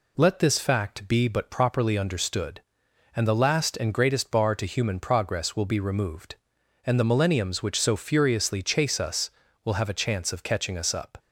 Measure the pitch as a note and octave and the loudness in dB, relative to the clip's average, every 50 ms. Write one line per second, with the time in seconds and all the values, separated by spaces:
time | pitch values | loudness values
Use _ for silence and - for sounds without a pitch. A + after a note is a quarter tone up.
0 | _ _ _ - D3+ F#3 - - - D3 - - - - C3+ A2+ G#2 - _ - | _ _ _ 4 4 4 4 4 2 2 2 2 2 2 2 2 0 -4 _ -14
1 | G#2 F#2+ A#2 A#2+ B2 A#2+ G#2 G#2+ - _ - - B2+ B2 - C3 A#2+ A2 G#2+ G2+ | -4 0 2 2 2 2 0 -2 -4 _ 0 0 0 2 2 0 0 2 2 0
2 | G2 G2 F#2 F2 - - - G2+ E2 D2 - - _ _ _ _ _ _ _ _ | 0 -2 -2 -4 -4 -4 -2 -4 -4 -4 -8 -14 _ _ _ _ _ _ _ _
3 | _ _ _ A#2 A2+ A2 A2 A2 B2+ C#3 D#3 D#3+ D#3 - - - A#2 A2 G#2 - | _ _ _ 0 2 2 4 4 4 2 2 0 -2 -2 -4 -2 -2 -2 2 2
4 | B2 C3+ C3+ A#2+ - _ - A2+ G#2+ G#2+ G#2+ - G#2 F#2 - C3 A#2+ G#2+ F#2+ F#2 | 2 2 2 -2 -4 _ 2 2 2 2 0 -2 -4 -4 -2 -2 -2 -2 -2 -4
5 | - - C3 A#2 G#2 - F#2+ E2+ D#2+ - - A2 G#2 F#2+ A2+ G#2 G2 G2 G2 G2+ | -2 0 0 0 2 0 -4 -4 -4 -4 -2 -2 -2 0 0 -2 -2 -2 -2 -2
6 | G#2 F2 D#2+ F2+ - _ - _ _ _ _ _ _ _ _ _ _ B2+ B2 B2 | -2 -4 -6 -10 -14 _ -20 _ _ _ _ _ _ _ _ _ _ 0 2 2
7 | A#2 A2+ A#2 B2+ D#3 F3+ E3+ B2 G2 F#2 F2+ - - G#2 - - - B2 A2 F#2+ | 4 4 4 4 4 2 2 2 0 -2 -4 -4 -4 -4 -2 0 0 0 0 -2
8 | - - D3 D3+ D3 C3+ A#2 G#2+ - - - G2 F#2 - - E3 D3+ B2+ - - | -2 0 2 2 4 4 2 0 0 -2 -4 -4 -4 0 0 0 0 0 -2 -4
9 | F2 D#2 - - - - _ _ _ _ _ _ _ A2+ G2 F#2 A2+ G2+ F#2+ - | -4 -4 -4 -6 -6 -6 _ _ _ _ _ _ _ -2 -2 0 -2 -2 -2 -2
10 | - - G#2+ F#2 E2+ - - F2+ _ - A2+ G#2 - - F#2 F2 E2+ - - F2 | -2 -2 -2 -2 -2 -6 -6 -6 _ -2 -2 -2 -2 -4 -6 -4 -4 -4 -4 -4
11 | - _ - - _ _ | -8 _ -18 -20 _ _